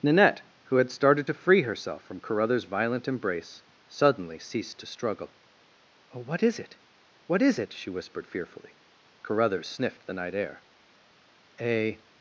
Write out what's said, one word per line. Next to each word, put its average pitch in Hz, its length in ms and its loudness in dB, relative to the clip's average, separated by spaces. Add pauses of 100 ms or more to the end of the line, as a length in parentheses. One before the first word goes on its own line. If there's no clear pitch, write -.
Nanette, 151 380 6 (220)
who 131 140 2
had 127 120 4
started 143 380 4
to 156 80 -4
free 185 300 4
herself 98 400 -6
from 92 180 -12
Carruthers 113 440 0
violent 113 440 -2
embrace, 104 540 -6 (260)
suddenly 90 500 2
ceased - 400 -8
to - 80 -18
struggle. 95 460 -8 (800)
"Oh, 123 80 -12
what 147 220 -4
is 226 160 2
it? - 180 -16 (500)
What 185 160 2
is 269 160 4
it?" 101 140 -4
she - 180 -10
whispered 90 360 -8
fearfully. - 480 -10 (480)
Carruthers 104 440 0
sniffed - 420 -6
the 92 80 -8
night 90 200 -6
air. 87 280 -6 (960)
A 113 400 -2 (220)